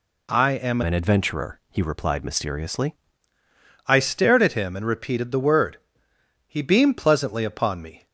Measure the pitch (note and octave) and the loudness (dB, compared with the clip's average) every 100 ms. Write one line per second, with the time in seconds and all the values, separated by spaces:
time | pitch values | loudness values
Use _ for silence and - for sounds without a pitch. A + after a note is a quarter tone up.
0 | _ _ - A2+ C3+ C3+ B2 A#2+ E2+ F2 | _ _ -4 0 2 0 -2 0 0 0
1 | E2+ G2+ - D#2+ - - _ - D#2 D2 | 2 2 2 -6 -8 -12 _ -4 -4 -4
2 | D#2 C#2+ B1+ - D2+ C#2+ D#2+ - C#3+ _ | -4 -4 -4 -6 -6 -6 -6 -4 -6 _
3 | _ _ _ _ _ _ _ _ - C3+ | _ _ _ _ _ _ _ _ 2 2
4 | - - G3 A#3+ G3 A2+ F#2+ F#2+ A2 A2+ | 2 0 4 4 4 0 -4 -4 -4 -4
5 | - B2 B2 C3 C#3 D#3 F2+ - _ _ | -4 -4 -2 -2 2 2 0 -6 _ _
6 | _ _ _ _ _ D3+ C#3 G3+ C#4+ - | _ _ _ _ _ -8 2 4 4 2
7 | D#3 D3+ C3 A2 A2 - A2+ F2+ E2 - | 2 2 0 -4 -6 -2 -4 -4 -12 -18
8 | _ | _